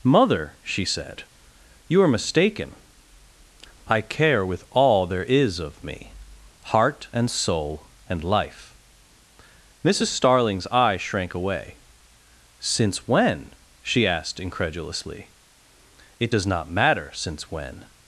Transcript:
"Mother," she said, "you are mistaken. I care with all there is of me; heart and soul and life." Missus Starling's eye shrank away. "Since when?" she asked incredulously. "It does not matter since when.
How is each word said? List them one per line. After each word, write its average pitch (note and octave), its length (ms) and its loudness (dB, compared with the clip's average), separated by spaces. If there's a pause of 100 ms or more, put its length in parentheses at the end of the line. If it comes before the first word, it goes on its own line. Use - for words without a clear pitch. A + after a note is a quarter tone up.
"Mother," C3 600 4
she - 200 -6
said, - 420 -8 (640)
"you F3+ 140 4
are F#3+ 60 6
mistaken. C3+ 680 0 (1080)
I A2+ 160 0
care D3 420 2
with F#2 280 -4
all A#2+ 340 4
there F2+ 200 -4
is B2 340 2
of D2 240 -12
me; - 320 -14 (500)
heart B2 480 0
and A#2 160 0
soul D#2 560 -4 (200)
and E2+ 160 -4
life." F2+ 540 -4 (1040)
Missus G#3 280 2
Starling's A#2+ 560 2
eye A2+ 320 2
shrank F#2 360 -4
away. F2+ 440 -4 (840)
"Since - 480 -2
when?" A#2+ 480 0 (240)
she - 260 0
asked E2 320 -2
incredulously. E2 920 -8 (920)
"It A#2 120 0
does G2+ 180 2
not E2 240 -2
matter F#2+ 420 0
since - 380 -10
when. C#2+ 340 -10 (220)